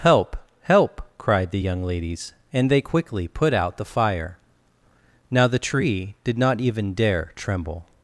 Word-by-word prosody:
"Help! - - +5 0.3
help!" - - +4 0.2
cried 95 -4 +1
the 100 - -2
young 90 -1 -3
ladies, 85 -2 -6 0.2
and 130 +1 +2
they 140 - +7
quickly 135 - -2
put 155 - +1
out 90 -3 0
the 105 - -7
fire. 95 -7 -2 0.9
Now 125 0 +6
the 125 0 +1
Tree 100 -9 -1
did 120 -1 -2
not 130 -1 +2
even 110 -6 -1
dare 100 -5 0
tremble. 85 -4 -6
100 Hz, 155 wpm, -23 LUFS, 90-125 Hz, 0.9 s, they